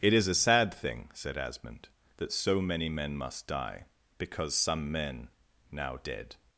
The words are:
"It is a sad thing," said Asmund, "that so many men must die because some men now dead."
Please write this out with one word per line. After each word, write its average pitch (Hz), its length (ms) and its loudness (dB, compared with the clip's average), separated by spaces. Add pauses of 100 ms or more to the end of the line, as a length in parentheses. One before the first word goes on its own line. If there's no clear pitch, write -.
"It 104 120 8
is 107 140 6
a 92 80 4
sad 117 380 6
thing," 58 400 -6
said - 240 -6
Asmund, 60 500 -8 (300)
"that 85 140 -4
so 98 280 2
many 85 300 0
men 73 260 -2
must 67 300 -6
die 58 400 -6 (320)
because 80 380 -4
some 80 360 0
men 67 380 -4 (420)
now 67 320 -6
dead." 58 340 -8 (200)